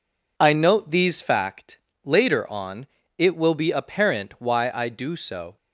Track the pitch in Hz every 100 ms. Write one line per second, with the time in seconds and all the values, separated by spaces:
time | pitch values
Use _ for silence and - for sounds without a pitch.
0 | _ _ _ _ 151 151 165 214 151 175
1 | 180 - - 113 95 - - - _ _
2 | 143 165 254 131 101 104 95 98 139 _
3 | _ - 175 160 160 151 160 147 - -
4 | 208 117 98 - 120 117 123 120 120 117
5 | 131 170 - 92 87 95 _